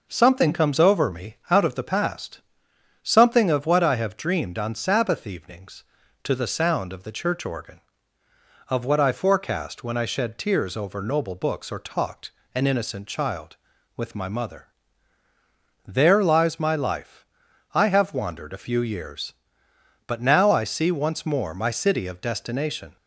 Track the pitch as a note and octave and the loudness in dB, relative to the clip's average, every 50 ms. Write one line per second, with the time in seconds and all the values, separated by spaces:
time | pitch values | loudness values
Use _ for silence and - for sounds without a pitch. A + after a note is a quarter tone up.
0 | _ _ - - A#3+ B3+ C4 C4 F3 D3+ - - D#3+ D3 C3+ - D#3+ F#3+ G3+ F3+ | _ _ 2 4 4 4 6 4 2 2 4 2 0 2 4 6 6 6 6 4
1 | D3 G#2 E2+ E2+ F2+ G#2+ - _ _ - F3 G3+ F#3 D3+ - - - - F#3 G3+ | 0 -2 -2 -6 -10 -12 -12 _ _ 2 4 4 4 2 -2 -4 -4 -2 -2 -2
2 | F#3+ G#2+ - - - - - - _ _ _ _ _ _ _ _ _ _ _ _ | -2 -2 -6 -8 -14 -14 -16 -20 _ _ _ _ _ _ _ _ _ _ _ _
3 | _ - - A3 A#3+ A#3 - A#3+ A3 F3+ D3+ C#3+ - D#3 F3 F3+ F3 D#3 B2 A2+ | _ 2 6 6 6 8 6 4 4 4 2 2 2 2 4 4 4 2 2 0
4 | A2+ G#2 - - - D#3+ F#3+ F3+ A#2+ F2+ F2 A2 G#2 A2 A2+ - - F#3 G3 A3+ | -2 -4 -4 -6 -4 -2 -2 -2 -2 -2 -4 -4 -4 -4 -4 -4 -2 0 2 2
5 | A3+ - E3+ - - G#2 F#2 E2+ - - F2 F2 F#2+ - - - _ _ _ _ | 2 0 -2 -2 -4 -8 -10 -8 -10 -14 -16 -16 -16 -18 -20 -20 _ _ _ _
6 | _ _ _ _ _ - C3 B2+ B2+ - - - D#3+ F3 E3 A#2+ F#2+ F2+ F#2+ F#2 | _ _ _ _ _ -2 -2 0 0 -4 -2 0 0 0 0 0 -2 -6 -8 -10
7 | - A2+ G2+ - - F3 F3 F3 - G2 E2 D#2 - - - - _ _ _ _ | -10 -12 -12 -4 -4 -4 -4 -2 -4 -6 -6 -6 -10 -14 -20 -20 _ _ _ _
8 | _ _ _ _ _ _ _ _ _ _ _ _ _ - C3 B2 A#2+ B2+ D3 D3+ | _ _ _ _ _ _ _ _ _ _ _ _ _ -2 -2 -2 0 0 2 4
9 | C#3+ C3+ B2 - - F#3+ G3 F#3+ - - G#2 E2 D2 D2+ - - - A#2 A#2 A#2+ | 4 2 2 2 2 2 2 2 2 -4 -4 -4 -4 -8 -10 -10 -8 -4 -4 -2
10 | A#2 A2+ - - B2+ A2+ A2 - - G#3 G3+ D#3 G#2 F#2 - A2+ G#2 F#2+ - G2+ | -4 -2 -2 -4 -4 -4 -6 -6 -2 -2 0 0 0 -2 -4 -6 -8 -6 -6 -6
11 | G2 A2 C#3 D3+ B2 G2 F2+ F2+ - D3 G2+ - - - A2+ G2 _ - - F3 | -4 -2 -2 -2 -2 -4 -6 -4 -2 -4 -4 -4 -6 -8 -10 -8 _ -6 -2 -2
12 | C3+ E2 - _ - - _ _ _ _ _ B2+ C3+ C#3 C3+ B2 A2 - - G2 | -2 -2 -4 _ -18 -20 _ _ _ _ _ 0 0 2 0 0 -2 -4 -8 -10
13 | G2+ - - - D3 B2+ F#2+ D#2+ D#2 - - _ _ _ _ _ _ _ _ - | -10 -8 -4 -4 -2 -2 -4 -6 -8 -14 -20 _ _ _ _ _ _ _ _ -8
14 | A#2 - - G#2 F#2+ F#2+ G#2 A#2+ A#2+ G2 D#2+ C#2+ - _ _ _ _ _ _ _ | -8 -6 -6 -6 -6 -4 -4 -4 -4 -6 -8 -16 -20 _ _ _ _ _ _ _
15 | _ _ _ _ _ _ _ _ _ _ _ _ _ _ _ _ _ - F#2+ B2 | _ _ _ _ _ _ _ _ _ _ _ _ _ _ _ _ _ -4 0 4
16 | C#3+ E3+ F#3+ G#3+ G3+ E3+ D#3 D#3+ E3 E3 - - D#3 D#3 D#3+ D3+ C3+ G#2 E2+ D2+ | 6 6 6 6 4 4 4 4 4 2 0 -2 -2 -2 0 0 -2 -2 -2 -4
17 | - - - - _ _ _ _ _ _ _ _ _ _ - D#3+ G3 G#3 F3 G3+ | -6 -14 -20 -20 _ _ _ _ _ _ _ _ _ _ 0 0 2 4 4 2
18 | F#3+ - - C3 G#2+ F2+ D#2+ D#2 D#2 D2+ F#2+ - - B2 A#2+ A#2+ A#2+ A#2 G#2+ F2+ | 2 2 -2 -4 -2 -2 -6 -8 -10 -12 -12 -10 -6 -2 0 0 0 0 -4 -6
19 | D#2+ D2 C#2+ - - - _ _ _ _ _ _ _ _ _ _ _ _ _ _ | -6 -10 -10 -10 -12 -12 _ _ _ _ _ _ _ _ _ _ _ _ _ _
20 | _ - A#2+ A2+ A#2+ B2+ C#3+ F3 G3 G#3 F3+ A#2+ A2 - - - D#3+ F3+ F3 C#3+ | _ -6 -6 0 4 4 6 6 6 4 4 2 0 -2 -2 0 0 0 0 0
21 | C#3+ D#3 D#3+ - - D#3 D3 C3+ G2+ D#2+ E2 F#2 G#2+ A#2+ A2+ - - G3+ F#3+ B2 | -2 -2 -2 -2 -4 -2 -2 0 -2 -4 -4 -2 -2 -2 -2 0 0 2 2 2
22 | F#2 F2+ F2+ - - A#2+ A#2 - _ - A#2 C3 D3+ D3+ - - G2 D#2 - _ | -2 -4 -8 -6 -6 -4 -4 -4 _ -6 -4 -4 -4 -4 -6 -8 -12 -14 -18 _
23 | _ | _